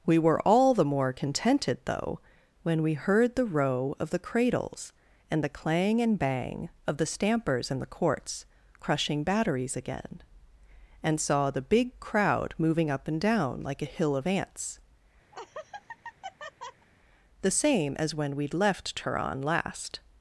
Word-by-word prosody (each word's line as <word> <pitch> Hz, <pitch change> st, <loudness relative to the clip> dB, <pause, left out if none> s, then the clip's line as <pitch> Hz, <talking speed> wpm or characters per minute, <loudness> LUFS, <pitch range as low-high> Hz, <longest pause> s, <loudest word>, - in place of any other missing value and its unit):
We 165 Hz, -1 st, +6 dB
were 165 Hz, -1 st, +4 dB
all 255 Hz, +6 st, +7 dB
the 175 Hz, -9 st, +4 dB
more 135 Hz, -2 st, 0 dB
contented, 150 Hz, -, +1 dB
though, -, -, -4 dB, 0.4 s
when 165 Hz, -2 st, +1 dB
we 155 Hz, 0 st, +1 dB
heard 205 Hz, -, +3 dB
the 255 Hz, -, +2 dB
row 140 Hz, -, 0 dB
of 165 Hz, -, -4 dB
the 180 Hz, +1 st, -1 dB
cradles 240 Hz, +4 st, -1 dB, 0.4 s
and 155 Hz, -2 st, 0 dB
the 145 Hz, -, -1 dB
clang 185 Hz, +11 st, +1 dB
and 225 Hz, -4 st, +2 dB
bang 135 Hz, +5 st, -3 dB, 0.2 s
of 150 Hz, -, -1 dB
the 160 Hz, -, +1 dB
stampers 200 Hz, -, 0 dB
in 135 Hz, -, -2 dB
the -, -, -6 dB
courts -, -, -3 dB, 0.3 s
crushing 150 Hz, 0 st, 0 dB
batteries 140 Hz, -, 0 dB
again, 125 Hz, -, -9 dB, 0.8 s
and 155 Hz, -1 st, +1 dB
saw 140 Hz, -3 st, +2 dB
the 135 Hz, 0 st, -4 dB
big 240 Hz, -, +1 dB
crowd 210 Hz, -3 st, +1 dB
moving 160 Hz, -1 st, +2 dB
up 135 Hz, -1 st, -4 dB
and 160 Hz, 0 st, -2 dB
down 215 Hz, -1 st, +1 dB
like 140 Hz, +1 st, -7 dB
a -, -, -2 dB
hill 150 Hz, -2 st, -1 dB
of 135 Hz, -, -3 dB
ants, 190 Hz, +1 st, -3 dB, 2.6 s
the 195 Hz, -, +3 dB
same 210 Hz, -, +3 dB
as 155 Hz, 0 st, -2 dB
when 145 Hz, -2 st, -3 dB
we'd 145 Hz, +1 st, -4 dB
left 200 Hz, +1 st, +1 dB
Turon -, -, -4 dB
last. -, -, -3 dB
160 Hz, 150 wpm, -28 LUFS, 140-205 Hz, 2.6 s, all